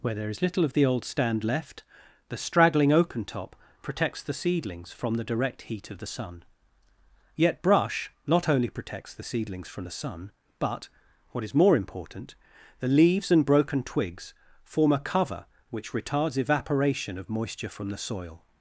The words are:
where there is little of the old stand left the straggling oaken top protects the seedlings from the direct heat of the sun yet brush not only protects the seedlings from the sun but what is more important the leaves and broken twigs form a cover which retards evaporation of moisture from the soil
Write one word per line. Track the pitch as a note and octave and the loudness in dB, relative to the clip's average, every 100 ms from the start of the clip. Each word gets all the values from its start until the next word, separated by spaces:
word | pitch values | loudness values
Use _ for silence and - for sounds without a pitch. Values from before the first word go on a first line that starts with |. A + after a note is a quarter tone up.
where | B2 | -4
there | G#2+ G#2+ | -4 -4
is | G#2+ | -2
little | F3+ F#3 | -2 2
of | D#3 | 2
the | C#3+ | 4
old | C3+ B2+ | 4 2
stand | - - A#2+ A2+ | -2 -2 0 0
left | A2 C#3+ - - _ - - _ _ | 0 -2 -6 -20 _ -20 -20 _ _
the | A#2+ | -10
straggling | - E3+ E3 D3 C#3+ | 0 6 6 6 6
oaken | D3+ E3+ A#2+ | 4 4 -2
top | G2+ G#2 - - _ _ | -6 -8 -10 -16 _ _
protects | - C#3 D#3+ - | -10 -4 -4 -4
the | - | -8
seedlings | C3+ F3+ F3+ A#2 E2+ E2 | -4 -2 -2 -4 -10 -14
from | - A#2+ | -6 -4
the | A2+ | -2
direct | A2+ A#2 C3 - | -2 -2 -2 -6
heat | - G#2+ - | -10 -10 -10
of | G2 | -12
the | G#2 | -10
sun | - G2 F2 - _ _ _ _ _ _ _ _ - | -10 -10 -12 -20 _ _ _ _ _ _ _ _ 0
yet | E3 - | 0 2
brush | F3+ F#3+ G#2+ - - _ - | 4 4 2 -6 -10 _ 2
not | E3+ - | 2 4
only | C#3 B2 | 2 2
protects | - - G2 - | -4 -10 -12 -12
the | - | -16
seedlings | - A#2 G#2 F#2 E2 | -6 -4 -4 -6 -10
from | - | -10
the | F#2 | -10
sun | - C#3+ E2+ G2 _ _ _ | -8 -8 -8 -12 _ _ _
but | B2+ A2 - _ _ _ _ | -4 -4 -12 _ _ _ _
what | B2 | -8
is | A2 | -2
more | C3+ G3 C#3 | 4 6 6
important | F#2 F#2+ E2 G2 - - _ - - _ | 0 -10 -10 -12 -14 -18 _ -20 -20 _
the | B2+ | 2
leaves | C#3+ E3+ F#3+ - | 6 6 4 4
and | E3+ | 4
broken | C#3+ C#3+ C#3+ C#3 | 6 4 4 -2
twigs | - D3+ F#2+ F2 - _ _ - | -2 -4 -4 -8 -18 _ _ -20
form | _ - D3+ | _ 2 4
a | C#3+ | 2
cover | C#3+ F#3+ E3 F2 - _ _ | 2 0 0 -4 -12 _ _
which | A2+ - | -8 -4
retards | A#2 - C#3+ D#3 B2+ | -6 -2 -2 0 0
evaporation | B2+ C#3+ - C#3 C#3+ C3+ - F#2 | 0 0 0 2 2 0 -6 -8
of | F#2+ | -4
moisture | A2 A2 - - | -4 -4 -6 -10
from | - G2+ | -6 -6
the | G2+ | -6
soil | - G2+ F2 E2 _ _ | -6 -6 -8 -14 _ _